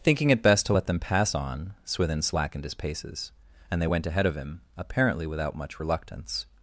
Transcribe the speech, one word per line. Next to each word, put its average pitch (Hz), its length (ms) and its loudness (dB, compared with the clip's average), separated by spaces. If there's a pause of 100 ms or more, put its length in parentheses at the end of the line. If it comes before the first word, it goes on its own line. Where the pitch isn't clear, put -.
Thinking 147 280 4
it 123 100 4
best 104 240 6
to - 80 2
let 98 160 4
them 87 120 0
pass 98 360 0
on 71 380 -4 (120)
Swithin 80 380 0
slackened 73 400 -2
his 71 120 -8
paces, - 580 -8 (360)
and 85 120 0
they 82 60 2
went 82 200 2
ahead 92 220 2
of 78 80 2
him, 73 260 -10 (160)
apparently 87 480 0
without 78 320 -2
much 73 240 -10
reluctance. - 680 -4 (160)